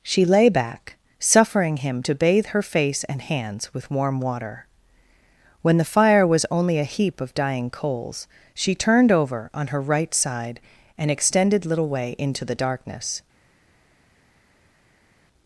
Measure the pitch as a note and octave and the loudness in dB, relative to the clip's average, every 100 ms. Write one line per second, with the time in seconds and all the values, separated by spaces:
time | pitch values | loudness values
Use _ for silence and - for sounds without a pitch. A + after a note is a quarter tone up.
0 | - - F3+ G3 A#3 E3 A#2 - - - | -2 2 4 6 6 4 -2 -10 -20 -20
1 | _ _ - A3 A3 G#3 E3 D3 C#3 B2 | _ _ 4 4 4 0 0 -2 -4 -4
2 | B2+ C#3+ E3 G3+ G#3 G#3 - E3+ C#3+ C#3 | -4 2 4 2 0 -4 -2 -2 0 -2
3 | - C3+ - D3+ G#2+ G#2 - C3+ - C#3 | -6 -10 -4 -6 -4 -8 -10 -12 -6 -4
4 | C#3 C3 B2+ A#2+ A2+ A2+ - _ _ _ | -2 -2 -4 -6 -10 -14 -20 _ _ _
5 | _ _ _ _ _ _ E3 E3 D#3 G#3+ | _ _ _ _ _ _ 2 2 2 4
6 | A3 G#3 F3+ D#3+ - E3+ F3 D#3+ C#3+ - | 6 6 6 2 2 -2 0 0 -2 -2
7 | G3 - C3 - C#3 C3 B2 - D3+ B2 | -2 -2 -8 -4 -2 -4 -6 -6 -6 -4
8 | A#2 - - _ _ - - F#3 - A#3 | -8 -12 -16 _ _ -6 -4 0 2 4
9 | B3 F3 C#3 A#2+ G#2+ D3 D3 C#3+ C#3 D3+ | 6 4 2 -6 -10 -8 -6 -4 -2 -2
10 | E3 - C#3+ A#2+ A#2 A#2+ _ _ _ - | 0 -4 -4 -4 -8 -12 _ _ _ -6
11 | D3+ C#3+ - F#3 G3 G#3 E3 E3 D#3 C3+ | -4 -2 0 2 4 2 0 -2 -2 -4
12 | B2 - C#3+ B2+ B2 A#2 C3 B2+ - A#2+ | -6 -4 -4 -4 -6 -4 -4 -4 -10 -12
13 | - - _ _ _ _ _ _ _ _ | -10 -10 _ _ _ _ _ _ _ _
14 | _ _ _ _ _ _ _ _ _ _ | _ _ _ _ _ _ _ _ _ _
15 | _ _ _ _ | _ _ _ _